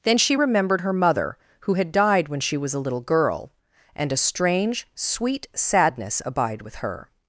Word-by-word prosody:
Then 230 +1 +4
she 280 +4 +5
remembered 200 -10 +2
her 190 +1 -2
mother, 175 -3 +1 0.2
who 195 - -1
had 185 -4 -2
died 200 -5 +4
when 145 -1 -5
she 145 +2 0
was 140 -1 -4
a - - -3
little 130 -2 -4
girl, 160 +5 0 0.4
and 145 -1 -3
a 135 - -2
strange, 185 - +1
sweet 260 +4 -2
sadness 130 - +2
abide 115 -4 -3
with 110 +1 -16
her. - - -8
175 Hz, 180 wpm, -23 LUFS, 140-200 Hz, 0.4 s, she